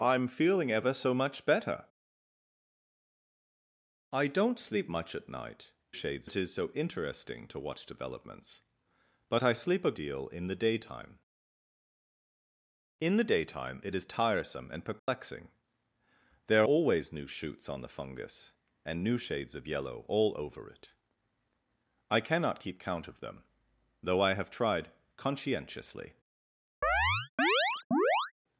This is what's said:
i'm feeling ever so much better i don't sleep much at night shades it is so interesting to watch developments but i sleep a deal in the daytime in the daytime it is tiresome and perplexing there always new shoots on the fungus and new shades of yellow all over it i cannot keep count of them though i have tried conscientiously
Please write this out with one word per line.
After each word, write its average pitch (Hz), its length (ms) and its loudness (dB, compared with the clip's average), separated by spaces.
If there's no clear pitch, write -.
i'm 127 260 4
feeling 165 440 2
ever 110 220 4
so 131 200 2
much 131 320 0
better 156 400 2
i 139 140 2
don't 208 320 2
sleep 104 320 -2
much 82 240 -4
at - 160 -8
night 58 440 -10
shades 71 380 -4
it - 120 -6
is 95 180 -2
so 87 180 -2
interesting 69 760 -6
to - 100 -10
watch 69 260 -8
developments 62 760 -12
but 120 140 4
i 123 120 6
sleep 185 300 0
a 143 140 0
deal 69 360 -6
in 87 180 -6
the 92 80 -2
daytime 110 640 -4
in 180 160 4
the 233 80 4
daytime 73 580 -2
it 95 120 -4
is 90 100 -2
tiresome 87 680 -2
and 80 140 -8
perplexing - 640 -6
there 110 220 8
always 131 440 4
new 73 160 -8
shoots - 400 -8
on 69 140 -6
the 60 120 -14
fungus 65 600 -10
and 82 200 -2
new 120 120 2
shades 71 380 -4
of 69 140 -10
yellow 67 400 -4
all 104 260 4
over 65 340 -8
it - 220 -20
i 110 100 4
cannot 156 380 0
keep - 220 -8
count 87 260 -4
of - 140 -16
them 52 240 -12
though 92 200 4
i 95 120 6
have 98 160 -4
tried 95 380 0
conscientiously 120 1000 -6